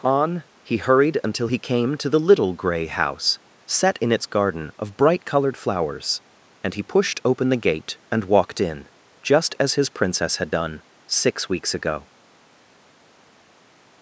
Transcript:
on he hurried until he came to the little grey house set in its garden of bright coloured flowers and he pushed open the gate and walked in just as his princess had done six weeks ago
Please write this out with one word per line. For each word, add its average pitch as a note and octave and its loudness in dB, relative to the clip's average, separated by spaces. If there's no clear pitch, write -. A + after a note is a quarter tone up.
on D3+ 0
he A#2+ -2
hurried C3+ 4
until A2+ -2
he A#2 0
came B2 0
to C#3+ -4
the D#3 4
little D#3 4
grey E2+ -2
house D#2 -4
set - 0
in A#2 2
its A2 0
garden E2 -2
of G#2 -8
bright D3 2
coloured C#3 -2
flowers D#2+ -4
and F#2+ -4
he G2+ -8
pushed - 0
open B2+ 0
the B2 -2
gate D#2+ -2
and A2 0
walked F#2+ 2
in D#2+ -2
just D#3 2
as C3+ 0
his C#3+ 0
princess F2 -2
had E2 -4
done D#2+ -4
six - -2
weeks F2+ -4
ago D#2 -6